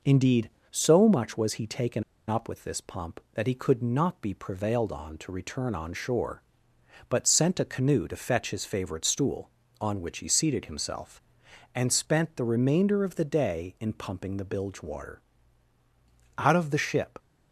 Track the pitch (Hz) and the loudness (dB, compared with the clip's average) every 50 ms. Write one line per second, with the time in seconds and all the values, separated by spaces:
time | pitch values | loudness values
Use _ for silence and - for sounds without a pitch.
0 | _ 143 139 135 127 127 127 117 110 - _ _ _ _ - - - - 156 185 | _ 6 6 6 6 6 4 4 2 -2 _ _ _ _ -6 0 6 8 8 8
1 | 220 226 196 131 113 - - - 110 107 - - 117 107 - - 120 117 - 117 | 8 8 6 4 2 -4 -2 -2 -2 -2 -2 -4 -8 -8 -4 -4 -4 -2 -2 -4
2 | 107 _ _ _ _ - 107 - - - 85 - - 82 80 - _ - - 90 | -6 _ _ _ _ -2 -2 -2 -2 -6 -12 -10 -10 -8 -8 -8 _ -10 -10 -10
3 | 85 85 - - _ _ _ - 107 127 127 - - - 135 113 123 120 120 139 | -10 -10 -12 -16 _ _ _ -4 -2 -2 -4 -2 2 2 2 2 2 -2 0 0
4 | 165 180 - _ - 104 92 _ - - 98 92 104 107 117 120 113 98 - 73 | 0 0 -2 _ -8 -8 -8 _ -8 -10 -8 -4 -2 0 0 0 0 -2 -4 -10
5 | 76 76 78 78 - - 92 92 90 - - 131 127 127 104 82 71 82 90 - | -10 -12 -14 -14 -12 -10 -10 -8 -10 -8 -8 -6 -4 -4 -4 -4 -6 -8 -8 -8
6 | - - 123 110 85 - - - _ _ _ _ _ _ _ _ _ _ - - | -4 -2 -2 -2 -2 -4 -6 -12 _ _ _ _ _ _ _ _ _ _ -20 -20
7 | - _ 127 113 - - - - 156 175 185 - 135 - - - 127 139 147 110 | -6 _ -2 0 2 4 4 4 4 4 2 0 -2 -2 -2 0 2 4 4 2
8 | 80 - - - - - 123 113 - - - 95 - - - 98 92 87 80 80 | 0 -2 -8 -10 -2 0 0 0 0 -4 -6 -6 -6 -4 -4 -4 -2 -4 -6 -4
9 | - - - - 143 113 76 - - _ _ _ _ _ _ _ 110 104 104 98 | -2 -2 0 0 0 0 -2 -4 -10 _ _ _ _ _ _ _ -4 -4 -2 -2
10 | 85 80 - - - 80 - - 160 156 131 98 - - 76 - - - - - | -6 -8 -8 -8 -4 0 0 2 2 2 0 -2 -4 -6 -10 -8 -8 -6 -8 -8
11 | - - - - _ _ _ _ _ - - - - _ _ 123 123 123 - - | -10 -14 -18 -20 _ _ _ _ _ -20 -20 -20 -20 _ _ -2 0 2 2 0
12 | - _ 156 156 165 160 _ - 127 113 117 120 127 135 147 170 196 202 208 202 | 2 _ 2 2 2 0 _ -4 0 2 2 4 4 4 4 4 4 2 2 0
13 | 196 185 - - 160 143 160 156 135 101 85 80 85 92 - _ 110 107 107 - | 0 -2 -2 -4 -4 0 0 0 2 0 -2 -4 -6 -10 -10 _ -6 -6 -6 -4
14 | - - 95 90 - 95 98 95 98 95 - 98 98 101 95 - - 80 73 71 | -6 -8 -6 -6 -6 -6 -6 -6 -6 -6 -4 -4 -4 -6 -8 -10 -10 -10 -10 -10
15 | - - - - _ _ _ _ _ _ _ _ _ _ _ _ _ _ _ _ | -10 -12 -16 -18 _ _ _ _ _ _ _ _ _ _ _ _ _ _ _ _
16 | _ _ _ _ _ _ _ - 123 139 160 180 165 147 143 147 - - - 131 | _ _ _ _ _ _ _ 2 4 4 6 6 2 0 0 -2 0 0 0 -2
17 | - - _ - _ _ _ _ _ _ | -2 -2 _ -20 _ _ _ _ _ _